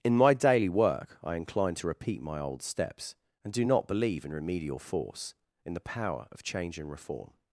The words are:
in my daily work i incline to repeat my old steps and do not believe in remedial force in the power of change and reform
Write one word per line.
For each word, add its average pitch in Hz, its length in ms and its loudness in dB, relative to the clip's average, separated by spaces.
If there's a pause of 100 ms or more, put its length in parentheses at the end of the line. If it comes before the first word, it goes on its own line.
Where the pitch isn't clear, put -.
in 117 140 4
my 135 160 8
daily 127 340 6
work 90 560 2
i 82 120 -4
incline 87 400 0
to - 120 -4
repeat 80 360 -4
my 76 160 -6
old 67 240 -6
steps - 520 -6 (280)
and 101 100 -8
do 120 100 2
not 120 280 2
believe 101 360 0
in 76 80 -8
remedial 78 460 -4
force - 560 -6 (300)
in 85 100 -8
the 87 60 -6
power 90 500 -6
of - 140 -20
change 87 340 -4
and 76 100 -10
reform 73 440 -10 (200)